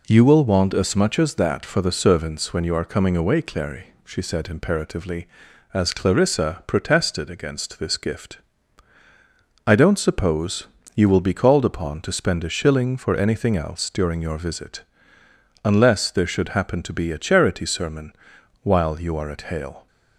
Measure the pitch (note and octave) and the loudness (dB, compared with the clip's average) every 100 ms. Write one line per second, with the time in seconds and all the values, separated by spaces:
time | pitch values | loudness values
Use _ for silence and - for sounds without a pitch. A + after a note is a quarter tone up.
0 | - A2 B2 D#3 B2+ F#2+ F#2+ G2 F#2 G2 | 6 6 8 6 6 4 4 0 -2 0
1 | G#2 - D#3+ - E2+ C2+ - G#2+ F2+ D#2 | 0 0 -2 0 -2 -2 -4 -2 -2 2
2 | G#2 E2+ D#2+ D#2 - F2 E2+ E2 E2 G#2+ | 4 4 0 -8 -6 -4 -2 -2 -2 0
3 | F#2+ F2 E2 D#3+ - - D2 C2 - _ | 0 2 0 -2 -2 -6 -8 -10 -18 _
4 | - - F2+ E2 D#2 D#2+ - E2 D#2+ F2 | -10 -8 -6 -6 -6 -10 -4 -4 -4 -10
5 | F#2 F2 - _ - _ _ F#2+ F2 - | -8 -10 -10 _ -20 _ _ -4 -2 0
6 | G2 G#2 F#3 - D#2 - - G#2 - D#3 | 2 2 2 0 -4 -4 -4 -4 2 0
7 | - - D2 F2 D2 C#2+ - - D#2 - | 0 -6 -10 -10 -12 -10 -12 -10 -6 -6
8 | - C2 - - _ _ _ _ _ _ | -6 -8 -14 -20 _ _ _ _ _ _
9 | _ _ _ _ _ _ - G#2 E3 G3+ | _ _ _ _ _ _ 2 6 6 4
10 | - - F#2+ D#2 E2+ - - _ - - | 0 0 0 0 -4 -8 -12 _ -8 2
11 | G#2 F#2+ F#2 F2+ B2 D3 A2+ - D2+ D#2 | 6 6 2 2 4 4 2 -4 -8 -8
12 | - - - E2+ E2 - C#3+ C3+ B2 B2+ | -8 -4 -2 -2 -4 0 2 2 0 -4
13 | - F2+ G2+ A2 A#2+ G2 D#2 E2 - - | -2 0 0 0 -2 -2 -4 -8 -8 -2
14 | F2 E2 E2 D#2 E2+ - - - _ _ | -2 -2 -4 -4 -6 -8 -12 -16 _ _
15 | _ _ _ _ _ _ G#2+ G2+ B2 G2+ | _ _ _ _ _ _ 0 4 4 4
16 | - - F2 - E2+ G2+ F2+ F2+ - E2+ | -2 -2 -2 -2 -2 -4 -4 -6 -6 -6
17 | E2+ D#2 - F#3+ B2 - E2 - E2 D#2 | -6 -6 0 2 2 -2 -8 -6 -6 -8
18 | D#2 _ - - _ _ G2+ F#2 D#2+ D#2 | -16 _ -20 -20 _ _ 0 2 2 -4
19 | E2+ D#2 D2+ C#2+ - E2 C#2 - _ _ | -6 -4 -6 -10 -8 -8 -8 -14 _ _
20 | _ | _